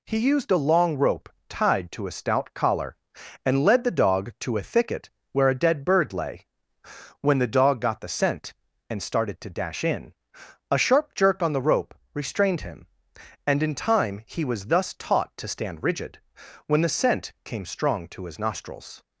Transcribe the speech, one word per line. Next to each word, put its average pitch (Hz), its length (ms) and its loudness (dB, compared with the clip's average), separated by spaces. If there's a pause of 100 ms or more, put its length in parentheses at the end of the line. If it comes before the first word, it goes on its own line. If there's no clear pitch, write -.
He - 140 -4
used 269 320 0
a 185 80 4
long 160 400 2
rope 117 320 0 (180)
tied 113 440 0
to 101 160 -8
a 87 100 -8
stout - 380 -2
collar, 85 420 0 (480)
and 135 180 2
led 233 200 4
the 240 100 -2
dog 104 460 2
to 117 180 -4
a 98 60 -2
thicket - 480 -2 (200)
where 135 160 4
a 131 120 2
dead 160 260 2
bird 180 260 2
lay. 76 360 -6 (760)
When 143 160 4
the 127 80 2
dog 131 360 2
got 110 200 -2
the 90 60 -10
scent 127 480 -4 (340)
and 104 140 -4
started 110 380 -2
to 101 100 -10
dash 85 320 -6
in, 113 320 -4 (560)
a 139 80 4
sharp - 340 2
jerk 190 300 2
on 156 100 0
the 139 80 0
rope 120 320 2 (220)
restrained 180 460 0
him, - 260 -12 (580)
and 143 160 2
in 156 140 0
time 120 500 0
he - 180 -6
was 117 220 -4
thus 165 300 0
taught - 420 -2
to - 100 -10
stand 90 360 -6
rigid 120 360 -4 (460)
when 151 160 2
the 165 80 2
scent 160 440 -2 (100)
came 101 220 -8
strong 104 420 -4
to - 180 -10
his 82 140 -10
nostrils. - 640 -8 (160)